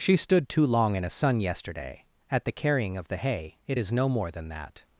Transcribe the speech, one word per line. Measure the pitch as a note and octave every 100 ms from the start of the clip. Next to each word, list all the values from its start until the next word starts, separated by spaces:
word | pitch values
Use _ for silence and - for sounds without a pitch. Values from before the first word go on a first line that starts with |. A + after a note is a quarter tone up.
She | - F#3
stood | - F#3 C#3+
too | -
long | D3 A#2 A2 G2
in |
a | F2+
sun | - C#3 A#2+
yesterday, | F#2+ F2 - D2+ C2+ - _ _ _
at | C3 -
the |
carrying | - D3 C#3+ G2+ F#2
of | E2+
the | F#2+
hay; | C3 G2+ D#2+ _ -
it | C3
is | G2
no | A#2+ C3+
more | B2 F2
than | E2+ D#2+
that." | D#2 D2 - _